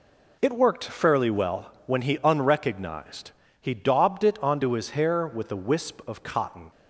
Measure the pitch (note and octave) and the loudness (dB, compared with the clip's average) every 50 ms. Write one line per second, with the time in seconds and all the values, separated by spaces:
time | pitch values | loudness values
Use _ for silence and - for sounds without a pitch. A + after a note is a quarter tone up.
0 | _ _ _ _ _ _ _ _ - C4+ B3 A#3 B3+ A#3+ F3 - - - - - | _ _ _ _ _ _ _ _ -2 0 2 4 2 2 2 0 -10 -12 -4 2
1 | - E3 D3 C3+ B2 A2+ G#2+ G2+ F#2+ F2 F2+ G2 G2+ - - - - - B2+ B2+ | 4 4 4 4 4 2 2 2 0 0 -2 -6 -8 -14 -20 -20 -6 -2 -2 -2
2 | A#2+ C#3+ C#3 D3+ - D#3 D#3+ D3 C3 C3+ D3 D3+ - C3 G#2 G2 F#2+ E2+ D#2+ D#2 | 0 -2 -2 2 2 2 2 4 4 2 2 2 0 -6 -6 -4 -8 -10 -10 -10
3 | D2+ - - - - - _ _ _ _ _ _ _ C#3 B2+ G#2 - C3+ B2+ C#3 | -12 -16 -20 -20 -20 -20 _ _ _ _ _ _ _ -8 -8 -2 0 2 4 4
4 | E3+ G3 F#3 - G#3+ G#3+ G#3 - C#3+ C#3 D3 C#3+ C3+ B2+ A#2+ A2+ G#2 - - C#3+ | 4 2 2 2 0 0 0 0 -2 -2 0 0 0 0 0 -2 -4 -4 -2 -2
5 | D#3 E3 E3+ E3+ E3 D#3 A#2+ A2+ G#2+ - G#2 F#2+ F#2 G#2+ D3 E3 - - - - | 0 0 0 -2 -4 -4 -6 -8 -6 -6 -6 -6 -2 -2 -2 -2 -2 -10 -16 -14
6 | - - A2 - _ - - A#2 G#2+ - - F#2 E2 E2 _ _ _ | -12 -12 -12 -12 _ -4 -4 -4 -4 -4 -10 -18 -20 -20 _ _ _